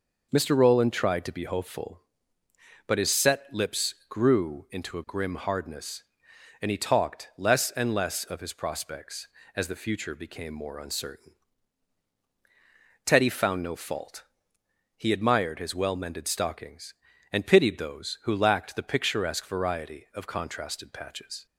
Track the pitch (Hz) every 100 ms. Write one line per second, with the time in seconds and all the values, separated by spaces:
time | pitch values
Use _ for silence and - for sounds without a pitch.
0 | _ _ _ 143 - 135 127 123 117 -
1 | 101 90 - 87 82 92 90 - - -
2 | _ _ _ _ _ _ - - - 101
3 | 98 - 139 135 - 104 101 - - -
4 | _ 104 123 120 82 73 - 95 - 87
5 | 82 98 95 85 - 98 85 73 - -
6 | _ _ _ - - - 104 101 - 123
7 | 78 - - - 101 135 - - 120 104
8 | 90 - - 85 87 - 82 76 - 73
9 | - - - - - - 85 90 110 107
10 | - 73 82 - 82 78 73 71 71 -
11 | - - - _ _ _ _ _ _ _
12 | _ _ _ _ _ _ _ _ _ _
13 | - 135 127 - 101 92 85 82 - 76
14 | - - _ _ _ _ _ _ _ _
15 | 113 98 113 120 85 80 85 90 95 92
16 | 90 82 78 - 85 - 76 - - _
17 | _ _ _ 101 - 190 123 85 78 71
18 | - - - 101 107 98 - - - 131
19 | - 113 87 80 - 95 90 85 76 76
20 | - 101 - 92 82 - 76 - - -
21 | 73 - - - -